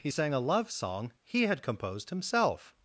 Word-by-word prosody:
He 150 - -2
sang 150 0 +1
a - - +3
love 215 - +2
song 115 - -4
he 240 +1 +2
had 200 -3 +2
composed 105 -4 -5
himself. 195 +5 +1
150 Hz, 190 wpm, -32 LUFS, -, -, a